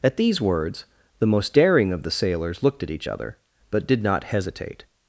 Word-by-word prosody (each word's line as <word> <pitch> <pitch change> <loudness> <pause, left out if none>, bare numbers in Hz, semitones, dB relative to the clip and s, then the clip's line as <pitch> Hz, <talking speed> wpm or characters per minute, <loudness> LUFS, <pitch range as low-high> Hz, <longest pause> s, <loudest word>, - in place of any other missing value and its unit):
At 130 - +2
these 225 -4 +2
words 85 -5 -2 0.3
the 110 - +2
most 105 -1 +1
daring 145 - +6
of 85 - -6
the 80 - -6
sailors 85 +3 -2
looked 140 0 +2
at 90 - -6
each 80 0 -7
other, - - -8 0.3
but 105 - -2
did 130 -3 +3
not 100 -3 0
hesitate. - - -6
105 Hz, 200 wpm, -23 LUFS, 85-130 Hz, 0.3 s, daring